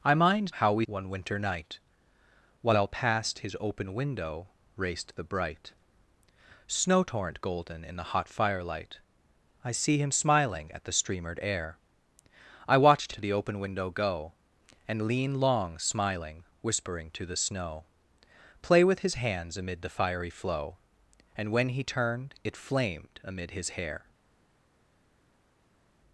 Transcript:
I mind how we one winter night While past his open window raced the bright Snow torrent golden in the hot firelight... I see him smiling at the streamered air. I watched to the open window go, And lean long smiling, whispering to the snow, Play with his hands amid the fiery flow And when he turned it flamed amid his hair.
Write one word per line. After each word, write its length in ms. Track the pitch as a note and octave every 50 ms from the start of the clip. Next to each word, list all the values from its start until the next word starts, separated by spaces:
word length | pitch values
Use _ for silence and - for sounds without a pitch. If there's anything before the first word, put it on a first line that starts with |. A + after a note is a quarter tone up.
| -
I 120 | D3+ D3
mind 400 | D#3+ E3+ F3+ G3 G#3+ G#3 F3 -
how 180 | - A2+ G#2
we 140 | G#2 A2 A2
one 240 | A2 G#2 F#2+ F#2+ F#2
winter 300 | F#2+ F#2+ F#2+ - G#2 G2+
night 400 | G#2 G2 F2+ E2+ D#2+ _ - - _ _ _ _ _ _ _ _ _ _ _ _ _ _ _ _
While 260 | - A#2 G#2+ G#2 G2+
past 520 | - - - - A#2+ A2+ A2 A2+ - - -
his 180 | - G2+ G2 -
open 360 | G#2 G#2 G2+ - G#2+ F#2+ F#2+
window 540 | A2+ C#3 D3 C3 F2+ E2 D#2+ D#2 D#2+ F2+ - _ _ _ _ _
raced 380 | F#2 F#2+ F2+ E2+ - - - -
the 80 | - E2+
bright 500 | - G2+ F#2 F2 D#2+ D#2+ - - - _ _ _ _ _ _ _ _ _ _ _ _ _ _ - - - - _
Snow 360 | - - - - F3+ F#3 F#3 F#3
torrent 380 | - - G#2+ F#2 E2 D2 -
golden 420 | - G2 F2+ F2 E2+ - E2+ E2 D#2+
in 140 | D#2 F#2
the 140 | F2 E2+ -
hot 180 | - F#2+ F2 -
firelight... 680 | - - A2 G#2 G2 F#2 F2 E2+ D#2+ D#2+ F#2 - - - _ _ _ _ _ _ _ _ _ _ _ _ -
I 100 | B2 A#2
see 260 | - - - D3 C#3+
him 120 | C#3+ C#3+
smiling 600 | C3+ - - D3+ D3+ D3 C#3+ A#2+ F#2 D#2 D2+ D#2+ -
at 120 | E2+ _
the 60 | -
streamered 460 | - - - - G2 F2+ E2+ E2 E2 -
air. 380 | - G#2 G2 F2 D#2+ D#2+ D#2+ _ _ _ _ _ _ _ _ - _ _ _ - - - - - -
I 120 | - C3 C3+
watched 340 | C#3 D3 D3 - - -
to 80 | - -
the 100 | G2+ G2+
open 280 | G2+ G#2 G#2 - G#2 G2+
window 280 | G2 G2 F#2+ F#2+ F#2 F#2
go, 440 | F2 - G#2 G2+ F2+ D#2 D2+ E2+ _ _ _ _ _ _ _ _ - _ _ -
And 180 | A2 A2 G#2+
lean 320 | A2 A#2+ B2+ C3 C3+ C#3 C3
long 400 | C3+ C3+ B2+ A2+ F#2+ E2+ D#2+ E2
smiling, 640 | - - - A2 G2+ G2 F#2 F2 D#2+ D#2 D#2 E2 E2 _ _ _
whispering 500 | - A2+ A2 - _ - F2+ E2+ D#2+ D#2+
to 120 | - - F#2+
the 120 | E2+ F2
snow, 480 | - - - G2+ F#2 F2 E2 D#2 D#2 D#2 _ _ _ _ _ _ _ _ _ - - - - - -
Play 200 | - - F3 F3
with 180 | F3+ F#3+ F#3+ -
his 140 | - - -
hands 420 | A#2+ B2 A#2 F#2+ F2+ E2+ E2+ E2+
amid 260 | G2 F#2 F#2 F2+ E2+
the 120 | F2 F#2 -
fiery 360 | - G2 F2+ F2+ F2+ F2 E2+
flow 480 | - - - F#2+ E2+ D2+ D2 D#2+ F#2 _ _ _ _ _ _ _ _ _ _ _ _
And 160 | - G#2+ G#2
when 180 | G#2+ A#2+ B2+ B2+
he 140 | B2 C3+ C3+
turned 500 | - - C3 A#2+ A#2 A#2+ B2 C3 C#3+ - -
it 140 | _ A2 -
flamed 640 | - - - C3+ C3+ B2+ G2+ E2+ D#2 - - _ - -
amid 280 | F#2+ F#2+ F2+ F2 D#2+
his 200 | F2+ F#2+ E2+ -
hair. 360 | - - F2+ D#2 D2 - - _ _ _ _ _ _ _ _ _ _ _ _ _ _ _ _ _ _ _ _ _ _ _ _ _ _ _ _ _ _ _ _ _ _ _ _ _ _ _ _ _